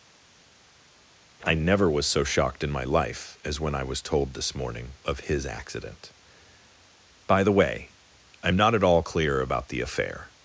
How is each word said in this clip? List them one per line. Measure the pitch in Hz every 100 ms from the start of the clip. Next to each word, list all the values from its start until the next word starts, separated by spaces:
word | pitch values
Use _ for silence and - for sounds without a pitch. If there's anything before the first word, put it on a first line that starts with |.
| _ _ _ _ _ _ _ _ _ _ _ _ _ _
I | -
never | 82 80 98 92
was | 73
so | - 76
shocked | 69 - 67 -
in | 73
my | 69
life | 64 80 64 - - -
as | 73 73
when | 78
I | 71
was | 65 65
told | - 76 67
this | 64 -
morning | 67 62 58 62 65 -
of | 71
his | - 73 67
accident | 55 - 58 - - - - - - - - _ _ _ _ _ _ -
By | 95
the | 98
way, | 98 73 55 - _ _ _ _ -
I | 87
am | 90
not | 107
at | 113
all | 92 85
clear | 76 85 78 67
about | 65 64 -
the | 62
affair. | 62 - 50 50 - _